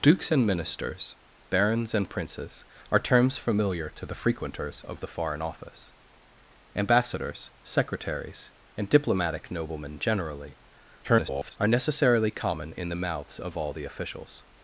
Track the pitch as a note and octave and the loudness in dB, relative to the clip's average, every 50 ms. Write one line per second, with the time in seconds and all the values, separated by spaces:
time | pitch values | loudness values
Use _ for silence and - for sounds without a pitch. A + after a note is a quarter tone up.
0 | - C#3 F#3 G3 - - E3 C#3 A#2 G#2 F#2+ E2+ D#2+ - - - C2+ B1 - - | 8 8 6 6 4 2 4 4 6 4 2 2 0 -4 -4 -4 -4 -6 -4 -6
1 | - - - - - - _ - - - F#2+ F#2 G2+ G#2+ A2+ A#2 A#2 A2 - G#2 | -8 -8 -10 -14 -20 -20 _ -20 -6 0 2 2 4 4 2 0 0 0 0 0
2 | G2 - - G2 E2+ D2+ - - C#2+ - - - - - - - - - - G#2+ | -2 -2 -4 -6 -4 -4 -6 -8 -8 -10 -10 -18 -20 -20 -20 -20 -4 2 2 2
3 | - - C3 B2 B2 C3 - - - B2 G#2+ G#2 G#2 G2 F2+ E2+ D#2 D2+ - - | 4 6 6 6 6 4 2 0 0 0 2 2 2 2 0 -2 -4 -6 -8 -10
4 | - D#2 E2+ - - A#2+ A#2+ - - C#2+ - - D2+ D2 - - - - F2+ - | -8 -8 -8 0 0 0 0 0 -4 -6 -6 -6 -6 -4 -6 -6 -6 -8 -8 -8
5 | - - - - E2 D#2 D2 D2+ D#2+ D#2+ D#2 - - - - - - - - _ | -8 -8 -4 -4 -4 -2 -2 -2 -4 -6 -6 -8 -16 -16 -14 -16 -16 -18 -18 _
6 | - - - - _ _ - - - - - - _ - - G#2+ G#2 G2 A#2 B2 | -20 -20 -20 -20 _ _ -20 -20 -20 -20 -20 -20 _ -8 -4 -4 2 4 4 4
7 | A#2+ - - - C#2 C#2+ E2+ - - - - - - - - C#3+ B2+ - F#2+ - | 4 2 -4 -4 -6 -6 -8 -10 -14 -14 -16 -16 -8 -2 0 0 0 0 -4 -6
8 | - - D2+ C#2+ D2 D2 - - - - - - - - _ - G#2+ G2+ - D3 | -4 -4 -4 -4 -6 -8 -10 -10 -12 -12 -14 -20 -20 -14 _ -6 0 4 4 4
9 | C#3+ B2 G2+ F#2+ F2 E2+ D#2+ E2 - - F#2 E2+ D#2+ D#2 D#2+ D2+ D2+ D2 D2+ D2 | 6 6 2 2 2 0 -2 -4 -6 -6 -6 -4 -4 -4 -6 -8 -6 -8 -8 -2
10 | - A2+ A2 G2+ F2 D#2 D2+ E2+ C#2+ D2 C#2+ _ - - - - - - - - | 0 0 0 0 0 -4 -6 -8 -10 -12 -14 _ -20 -20 -20 -20 -20 -20 -20 -18
11 | - - A#2 A2+ E2+ - C2+ C#2 - - - - A2 G#2+ A#2 B2 - - C#3+ - | 2 4 4 4 4 2 -4 -4 -6 -8 -2 0 2 4 4 4 2 2 2 4
12 | C#3+ B2+ A#2+ A2+ A2 G#2+ - - - G2 E2 D#2 D#2 D#2+ - - F2 E2+ E2+ F2 | 4 4 4 4 2 0 -2 -2 -2 -2 -2 -2 -6 -8 -6 -6 -4 -4 -2 -2
13 | F2+ F2 E2 D2 C#2+ - - - - F2+ D#2+ E2 D#2 D2 D2 D#2+ C#2+ C#2 - - | -2 -2 -4 -4 -6 -8 -10 -8 -8 -6 -4 -4 -4 -4 -4 -6 -8 -8 -6 -8
14 | F2 - - - - - - - - - - - | -8 -6 -8 -10 -12 -12 -14 -16 -16 -20 -20 -20